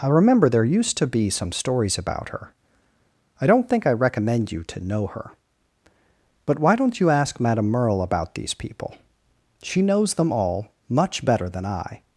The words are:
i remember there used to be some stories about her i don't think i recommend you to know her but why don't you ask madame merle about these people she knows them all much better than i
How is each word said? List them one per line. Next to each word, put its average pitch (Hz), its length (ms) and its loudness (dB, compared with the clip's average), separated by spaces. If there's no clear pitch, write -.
i 139 40 -2
remember 175 420 6
there 117 160 4
used 190 320 0
to 151 100 0
be 110 220 0
some 92 220 -4
stories 120 480 -2
about - 300 -6
her - 240 -12
i - 60 -2
don't 240 240 4
think 233 180 0
i 139 60 4
recommend 117 580 0
you 85 140 -8
to - 240 -10
know 104 200 -2
her - 240 -14
but - 120 0
why 165 200 4
don't 254 240 -2
you 170 80 4
ask 143 300 0
madame 110 280 0
merle 110 340 0
about 90 340 -4
these - 180 -8
people - 420 -12
she - 220 -2
knows 196 320 0
them 165 180 0
all 98 360 -2
much 139 380 -2
better 101 240 0
than 92 160 -8
i 98 360 -8